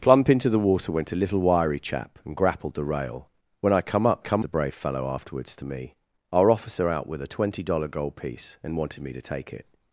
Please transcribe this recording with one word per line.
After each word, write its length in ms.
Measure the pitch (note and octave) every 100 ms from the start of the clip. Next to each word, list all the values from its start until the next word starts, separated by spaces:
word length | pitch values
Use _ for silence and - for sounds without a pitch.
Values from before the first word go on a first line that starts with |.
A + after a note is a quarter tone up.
Plump 300 | C3+ C3+ C3+
into 180 | C3 B2
the 80 | A2
water 340 | G2+ F#2 -
went 200 | D#2+ D2+
a 40 |
little 220 | F2 F#2+ G2
wiry 420 | F2+ F2 E2 C#2+
chap 380 | - C2 - -
and 100 | -
grappled 380 | D2+ F#2 D#2 D2+
the 100 | D2
rail. 460 | D2 D2 C2 B1 C#2+ _ _ _
"When 120 | G2+
I 100 | F#2+
come 260 | - G#2 A#2
up," 180 | -
come 260 | - G#2
the 80 | A2
brave 260 | D#2+ C#2
fellow 340 | - D#2 C2+ C2
afterwards 480 | C2 - C#2 B1+ -
to 80 | C#2
me, 280 | C2+ B1+ _ _ _ _
"our 180 | F2+ G2+
officer 400 | A2 - - E2+
out 160 | D#2+ -
with 160 | D2+
a 60 | C#2+
twenty 340 | - G#2 -
dollar 260 | D#2 E2 D#2
gold 280 | D#2 D2 -
piece 420 | C#2 A#1 - -
and 120 | D2 E2
wanted 280 | D2+ -
me 100 | C#2
to 80 | B1+
take 320 | - C#2+ B1+
it. 140 | G#1 - _ _